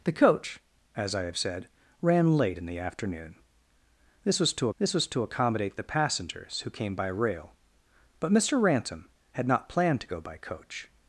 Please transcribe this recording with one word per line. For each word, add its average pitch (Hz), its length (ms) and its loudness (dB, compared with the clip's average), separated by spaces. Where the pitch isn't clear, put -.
The 175 80 0
coach, - 480 4
as 101 180 -4
I 98 100 -2
have 87 140 -6
said, 92 300 -6
ran 170 360 4
late 98 200 2
in 85 80 -10
the 87 140 -6
afternoon. 87 560 -6
This 196 160 0
was 156 140 2
to 123 240 0
this 196 160 0
was 170 140 2
to 123 160 -2
accommodate 110 520 0
the 110 80 -8
passengers - 800 -4
who 113 100 -8
came 101 240 -4
by 95 140 -2
rail. 92 460 -2
But 165 120 0
Mister 220 260 4
Ransom 127 500 0
had 123 160 -2
not 127 200 0
planned 170 340 2
to - 40 -14
go 85 140 -6
by 80 160 -12
coach. - 540 -14